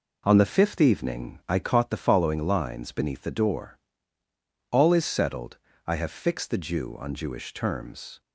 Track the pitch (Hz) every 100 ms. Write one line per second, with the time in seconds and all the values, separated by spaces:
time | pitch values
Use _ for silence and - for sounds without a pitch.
0 | _ _ 98 101 101 - 202 - 147 98
1 | 64 60 62 - - 92 - 120 117 -
2 | - 101 80 76 80 98 65 58 60 -
3 | 73 65 85 69 110 73 - _ _ _
4 | _ _ _ _ _ _ _ 123 160 175
5 | - - 76 64 60 - _ _ - 82
6 | 82 - 170 175 - 104 78 85 58 58
7 | 71 71 76 60 - - 110 69 58 55
8 | - - _